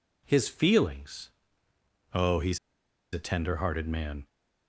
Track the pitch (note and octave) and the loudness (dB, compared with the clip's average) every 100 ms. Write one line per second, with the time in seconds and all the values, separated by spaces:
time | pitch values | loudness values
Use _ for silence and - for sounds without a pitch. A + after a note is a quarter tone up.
0 | _ _ - C#3+ - - E3 A3 F#2 C#2 | _ _ 2 2 2 0 4 4 2 -4
1 | C#2 - - _ _ _ _ _ _ _ | -14 -16 -18 _ _ _ _ _ _ _
2 | _ F2+ F2+ F2 F2 F2 _ _ _ _ | _ 0 2 2 0 -4 _ _ _ _
3 | _ E2+ - F2+ E2 D#2+ F2+ D#2 D#2+ D#2+ | _ -10 -4 -2 -2 -2 -2 -4 -4 -4
4 | D2+ D2 - _ _ _ | -6 -8 -14 _ _ _